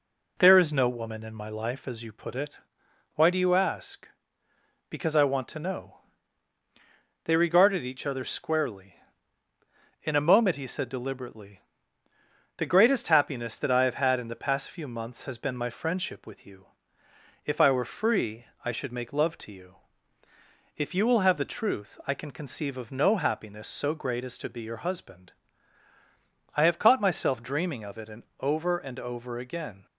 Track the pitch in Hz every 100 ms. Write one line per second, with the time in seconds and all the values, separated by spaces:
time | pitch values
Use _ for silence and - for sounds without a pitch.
0 | _ _ _ _ 185 185 156 143 127 120
1 | 113 110 110 110 107 107 113 131 - 113
2 | 113 - 120 120 147 - _ _ _ _
3 | _ - 165 180 180 180 180 101 - -
4 | - _ _ _ _ _ _ _ _ 151
5 | 165 147 143 135 127 156 165 156 92 -
6 | _ _ _ _ _ _ _ _ _ _
7 | _ _ - 165 170 175 202 190 127 131
8 | 147 131 123 - - 156 139 98 95 _
9 | _ _ _ _ _ _ _ _ _ _
10 | - 147 151 208 214 143 131 - 123 127
11 | 127 131 123 110 101 101 _ _ _ _
12 | _ _ _ _ _ - 143 185 240 262
13 | - 160 143 123 117 - 139 127 127 -
14 | 131 127 117 117 - 139 - - 143 117
15 | 117 120 - 123 139 123 123 - 160 185
16 | - 101 - 101 - 95 - _ _ _
17 | _ _ - _ - 143 147 131 120 -
18 | 226 220 117 110 - _ 123 120 123 120
19 | 120 143 165 160 - 98 92 92 _ _
20 | _ _ _ _ _ _ _ - 147 180
21 | 226 240 190 170 135 - 214 110 107 -
22 | - 143 151 - 143 - 143 127 113 131
23 | 160 208 147 110 107 104 107 - 147 156
24 | 131 120 127 - 123 120 110 113 175 190
25 | - 90 90 _ _ _ _ _ _ _
26 | _ _ _ _ _ - 165 165 220 254
27 | 202 - 151 123 117 143 180 127 104 107
28 | 110 110 - _ 139 156 170 175 143 127
29 | 123 123 123 120 123 170 139 98 _